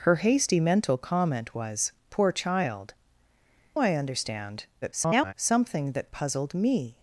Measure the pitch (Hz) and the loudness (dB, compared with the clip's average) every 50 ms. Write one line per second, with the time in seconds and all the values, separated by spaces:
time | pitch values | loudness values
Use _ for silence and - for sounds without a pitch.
0 | - 180 175 156 190 220 262 277 - - 185 170 160 165 180 208 - - 131 127 | 4 4 2 4 4 2 4 4 2 2 2 2 4 4 4 4 4 2 -2 -2
1 | - - 175 180 180 165 135 117 113 - - 117 113 110 107 107 - - _ _ | 0 -2 0 0 2 0 0 -4 -6 -8 -8 -8 -8 -6 -4 -4 -4 -4 _ _
2 | _ _ - - 202 185 175 - - 180 180 190 180 123 107 98 98 95 - _ | _ _ 0 2 2 2 2 0 -4 -2 0 0 0 -2 -4 -8 -12 -16 -20 _
3 | _ _ _ _ _ _ _ _ _ _ _ _ _ _ _ 302 262 202 170 147 | _ _ _ _ _ _ _ _ _ _ _ _ _ _ _ 2 2 2 2 2
4 | 139 135 127 - - - 110 104 104 101 104 104 - _ _ _ - - - - | -2 -2 -4 -6 -4 -6 -6 -6 -8 -10 -12 -14 -16 _ _ _ -10 -8 -4 -2
5 | - 165 214 247 311 - - - - - 233 240 247 - - 160 143 139 127 - | 0 2 2 2 0 0 -4 -6 0 2 2 2 2 0 -2 -4 -4 -4 -4 -6
6 | - _ - - 147 143 - 135 143 143 - 175 208 254 269 190 127 113 117 _ | -8 _ -6 -4 -4 -2 -2 -4 -4 -4 -2 0 0 2 0 0 -2 -6 -12 _